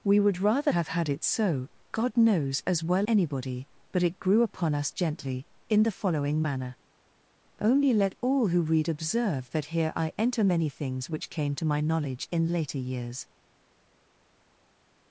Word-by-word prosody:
We 200 Hz, 0 st, +5 dB
would 200 Hz, -3 st, +3 dB
rather 215 Hz, +9 st, +2 dB
have 170 Hz, -2 st, +2 dB
had 165 Hz, -3 st, -1 dB
it 140 Hz, +2 st, -3 dB
so, 160 Hz, -, +1 dB, 0.2 s
God 245 Hz, +3 st, -2 dB
knows 170 Hz, -, +3 dB
as 165 Hz, -3 st, 0 dB
well 185 Hz, +5 st, +1 dB
anybody; 140 Hz, -, -1 dB, 0.2 s
but 180 Hz, -1 st, +1 dB
it 175 Hz, +1 st, 0 dB
grew 200 Hz, +5 st, +4 dB
upon 170 Hz, -8 st, -1 dB
us 145 Hz, 0 st, -1 dB
gently, 140 Hz, -6 st, -3 dB, 0.2 s
in 215 Hz, -1 st, +5 dB
the 225 Hz, -1 st, +1 dB
following 155 Hz, -6 st, 0 dB
manner. 130 Hz, -4 st, -3 dB, 0.9 s
Only 260 Hz, +4 st, +4 dB
let 200 Hz, -3 st, +2 dB
all 250 Hz, -3 st, +2 dB
who 175 Hz, 0 st, +3 dB
read 160 Hz, 0 st, +1 dB
observe 160 Hz, -, -1 dB
that 155 Hz, 0 st, -2 dB
here 160 Hz, -1 st, -1 dB
I 160 Hz, -1 st, -1 dB
enter 230 Hz, +1 st, +1 dB
many 170 Hz, -5 st, +2 dB
things 130 Hz, -2 st, -5 dB
which 155 Hz, -2 st, -5 dB
came 145 Hz, -3 st, -2 dB
to 155 Hz, +2 st, -1 dB
my 150 Hz, -, +1 dB
knowledge 150 Hz, -4 st, -1 dB
in 165 Hz, 0 st, +1 dB
later 155 Hz, -5 st, -2 dB
years. 125 Hz, -1 st, -6 dB
165 Hz, 165 wpm, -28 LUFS, 145-200 Hz, 0.9 s, We